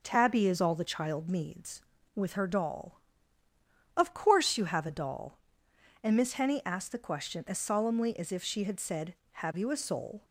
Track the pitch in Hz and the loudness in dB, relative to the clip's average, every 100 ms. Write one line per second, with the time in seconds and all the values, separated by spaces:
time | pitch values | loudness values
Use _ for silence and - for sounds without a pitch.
0 | - 247 240 240 196 175 175 165 - - | 2 4 4 4 2 4 2 2 -4 -4
1 | 156 151 165 180 151 - - - _ _ | -2 -4 -2 -4 -4 -10 -14 -16 _ _
2 | _ - 190 196 190 196 160 - - - | _ -4 -4 -2 0 0 -2 -6 -12 -18
3 | _ _ _ _ _ _ _ _ _ - | _ _ _ _ _ _ _ _ _ 2
4 | 349 - 427 403 - - 175 175 156 151 | 2 4 8 8 6 0 0 0 -2 -4
5 | 139 - - - _ _ _ _ _ _ | -6 -6 -10 -16 _ _ _ _ _ _
6 | 220 220 247 - 262 285 - 185 - 233 | 2 4 2 2 0 0 -2 -4 -6 -10
7 | - 147 - - - 185 - 208 226 233 | -4 -4 -4 -10 -6 -6 0 0 2 2
8 | 233 220 170 185 - 214 196 190 - 165 | 0 -2 -4 -4 -4 -2 -2 -4 -4 -4
9 | 165 - _ - 165 165 226 294 - 135 | -4 -10 _ -6 -4 -2 -2 -2 -2 -4
10 | - 208 _ | -4 -12 _